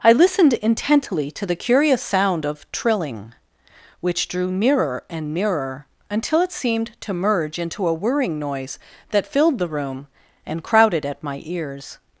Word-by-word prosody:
I 230 - +10
listened 350 +1 +6
intently 225 - +1
to 200 - -6
the 175 -2 -1
curious 260 - +3
sound 195 -7 +1
of 150 0 -6
trilling, 140 - -2 0.6
which 175 0 -1
drew 180 0 -2
nearer 185 - +1
and 155 -2 -5
nearer, 150 -7 -2 0.2
until 225 +11 +1
it 365 0 0
seemed 230 -5 -2
to 200 - -5
merge 175 -4 0
into 170 +2 -3
a 165 - +2
whirring 205 - -1
noise 140 -2 -6 0.3
that 210 +6 0
filled 295 -1 +3
the 180 - 0
room 140 -3 -6 0.4
and 160 +1 -6
crowded 220 -9 +5
at 145 0 -6
my 140 -2 -7
ears. 150 -5 -7
180 Hz, 155 wpm, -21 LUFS, 150-230 Hz, 0.6 s, I